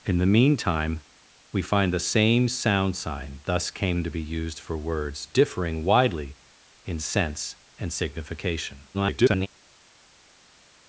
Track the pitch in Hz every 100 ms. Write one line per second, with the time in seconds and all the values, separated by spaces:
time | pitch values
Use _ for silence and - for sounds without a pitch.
0 | - 87 92 107 135 143 - 80 78 80
1 | - _ _ _ _ 101 87 101 95 87
2 | - 110 107 120 123 - 113 98 95 90
3 | - 71 69 69 - 90 - - 95 87
4 | 82 80 78 82 82 - - 80 78 78
5 | 73 73 - - 143 - 85 80 80 113
6 | 131 85 71 - _ _ _ _ - 80
7 | - - 80 73 - - _ - 87 -
8 | 80 76 78 80 92 82 - 71 - 98
9 | 98 69 117 98 95 _ _ _ _ _
10 | _ _ _ _ _ _ _ _